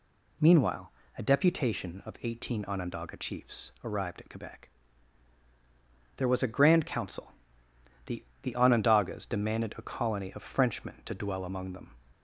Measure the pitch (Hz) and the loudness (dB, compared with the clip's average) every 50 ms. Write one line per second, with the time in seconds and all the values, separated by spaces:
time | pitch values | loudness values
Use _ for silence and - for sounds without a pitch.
0 | _ _ _ _ _ _ _ _ 156 160 180 156 117 92 87 92 92 - _ _ | _ _ _ _ _ _ _ _ 6 8 8 8 6 2 -2 -4 -10 -16 _ _
1 | _ _ _ - 107 - 135 - - 180 - - 139 117 107 - - 90 87 98 | _ _ _ -6 2 2 2 4 4 0 2 2 -2 -2 -2 -2 -6 -8 -10 -10
2 | - 110 101 - - 117 117 - - - 120 107 98 - 98 95 90 90 87 85 | -12 -12 -12 -6 -6 -6 -6 -6 -6 -4 -4 -4 -2 -4 -4 -4 -4 -4 -6 -6
3 | 85 82 - - - - 104 82 - - - - - - _ _ - 117 104 101 | -8 -10 -10 -10 -8 -8 -8 -8 -10 -12 -10 -10 -10 -10 _ _ -8 -6 -4 -4
4 | 95 90 - - - - - 101 - 85 - - - _ _ _ _ _ _ _ | -4 -6 -8 -12 -16 -16 -14 -12 -12 -14 -14 -18 -20 _ _ _ _ _ _ _
5 | _ _ _ _ _ _ _ _ _ _ _ _ _ _ _ _ _ _ _ _ | _ _ _ _ _ _ _ _ _ _ _ _ _ _ _ _ _ _ _ _
6 | _ _ _ - 135 123 127 120 135 113 110 - 143 156 165 165 160 - - 135 | _ _ _ -2 0 0 2 2 0 -2 2 4 6 6 6 4 2 0 -4 -6
7 | 101 - - - - - - _ _ _ _ _ _ _ _ _ _ - _ _ | -6 -6 -8 -12 -12 -14 -20 _ _ _ _ _ _ _ _ _ _ -20 _ _
8 | _ - 117 - _ _ _ _ - 131 117 123 123 127 123 113 101 117 110 104 | _ -8 -8 -8 _ _ _ _ -8 -6 2 4 6 6 6 6 6 6 6 6
9 | 98 92 87 98 - - 113 101 104 107 110 113 113 104 - - - - - - | 4 2 -6 -10 -6 -4 -2 -2 0 0 0 -2 -2 -4 -6 -10 -12 -10 -6 -2
10 | 123 113 107 98 98 92 - - - - - - 131 120 - - - 90 - - | -2 -2 -2 -2 -6 -6 -10 -12 -14 -4 2 2 2 2 2 -4 -10 -12 -12 -12
11 | - - - 98 107 98 95 95 92 92 95 92 92 95 90 90 90 82 - - | -10 -10 -6 -4 -4 -4 -2 -4 -4 -4 -6 -6 -6 -6 -8 -10 -14 -16 -20 -20
12 | _ _ _ _ | _ _ _ _